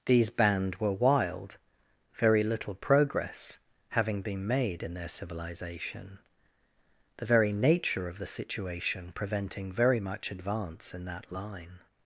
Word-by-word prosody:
These 120 Hz, -3 st, +6 dB
band 100 Hz, -5 st, +3 dB
were 105 Hz, 0 st, +1 dB
wild, 100 Hz, -4 st, +2 dB, 0.6 s
very 110 Hz, -2 st, +5 dB
little 110 Hz, -2 st, -3 dB
progress 140 Hz, +7 st, +2 dB, 0.3 s
having 110 Hz, -3 st, 0 dB
been 100 Hz, -1 st, -5 dB
made 120 Hz, -8 st, 0 dB
in 85 Hz, -, -6 dB
their 85 Hz, -1 st, -7 dB
civilization, 85 Hz, +3 st, -7 dB, 1.0 s
the -, -, -6 dB
very 115 Hz, -3 st, +6 dB
nature 105 Hz, -, +3 dB
of 90 Hz, +1 st, -9 dB
the 100 Hz, -, -6 dB
situation 90 Hz, 0 st, -4 dB
preventing 100 Hz, -1 st, -4 dB
very 120 Hz, +5 st, +4 dB
much 100 Hz, +1 st, -5 dB
advance 100 Hz, -2 st, -5 dB
in 90 Hz, 0 st, -9 dB
that 90 Hz, 0 st, -9 dB
line. 90 Hz, -2 st, -9 dB
100 Hz, 130 wpm, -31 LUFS, 90-110 Hz, 1.0 s, These